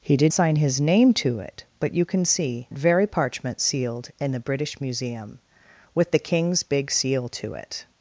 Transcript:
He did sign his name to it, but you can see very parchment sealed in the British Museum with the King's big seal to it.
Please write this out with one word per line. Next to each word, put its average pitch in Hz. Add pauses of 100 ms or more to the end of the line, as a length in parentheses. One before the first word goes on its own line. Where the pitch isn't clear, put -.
He 143
did 156
sign 160
his 139
name 214
to 120
it, - (140)
but -
you 170
can 185
see 127
very 170
parchment 131
sealed 123 (100)
in 139
the 127
British 139
Museum 120 (540)
with 170
the 156
King's 170
big 139
seal 131
to -
it. - (160)